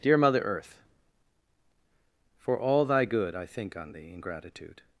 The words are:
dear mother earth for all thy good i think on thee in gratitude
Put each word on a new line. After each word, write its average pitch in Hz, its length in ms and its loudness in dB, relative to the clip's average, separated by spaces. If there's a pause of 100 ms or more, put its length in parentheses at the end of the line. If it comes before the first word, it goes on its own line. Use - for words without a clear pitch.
dear 147 160 6
mother 135 240 4
earth 98 380 -6 (1600)
for 127 200 -2
all 139 260 2
thy 135 200 2
good 101 300 -2
i 90 100 -8
think 98 320 -10
on 78 140 -12
thee 80 200 -16
in 87 80 -14
gratitude 82 600 -12 (200)